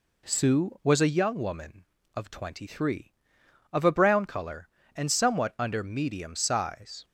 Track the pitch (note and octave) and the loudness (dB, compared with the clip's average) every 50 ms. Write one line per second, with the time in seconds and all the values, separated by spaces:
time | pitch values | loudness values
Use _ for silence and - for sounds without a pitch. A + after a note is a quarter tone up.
0 | _ _ _ _ _ - - - - C3 C3 C#3+ F3 F#3+ - - _ C#3 D3 C#3 | _ _ _ _ _ -6 -2 2 4 4 4 4 2 -2 -6 -2 _ 4 4 6
1 | D#3 D#3 D3 E3+ F#3+ G#3+ A#3+ F3+ A#2 F#2+ F2+ E2 D2+ D#2+ - F#2+ _ _ _ _ | 4 2 4 2 0 0 -2 -4 -4 -4 -4 -6 -10 -14 -16 -20 _ _ _ _
2 | _ _ _ A2+ A2 - - - G2 E2+ D#2+ - G#2+ - - - D3+ D3+ G#2+ - | _ _ _ -8 -8 -8 -12 -10 -10 -10 -10 -12 -14 -14 -6 -2 -2 -2 -2 -4
3 | - _ _ _ _ _ _ _ _ _ _ _ _ _ - D#3 D3+ F3 D#3+ F3 | -8 _ _ _ _ _ _ _ _ _ _ _ _ _ -4 2 2 4 6 6
4 | F#3 G3+ G#3 G#3 G3+ - - G2+ E2+ E2+ D#2 - - _ _ _ _ _ _ - | 6 6 6 2 0 -2 -6 -8 -6 -6 -10 -12 -14 _ _ _ _ _ _ -6
5 | D3 D3 - - A#3 B3 A#3 E3 A2+ G#2+ _ - A#2+ A#2 G#2+ G#2+ G2+ G2 G#2 C3 | -2 -2 0 2 2 2 2 2 -2 -2 _ -4 -4 -2 -2 -4 -4 -4 -4 -4
6 | D3+ C#3 G#2+ F#2 E2+ D#2+ E2+ - - - B2 A2 F#2 E2 - - G#2 - - - | -4 -4 -4 -8 -10 -10 -6 -4 -2 0 0 0 0 -2 -8 -12 -18 -18 -18 -18
7 | - _ | -18 _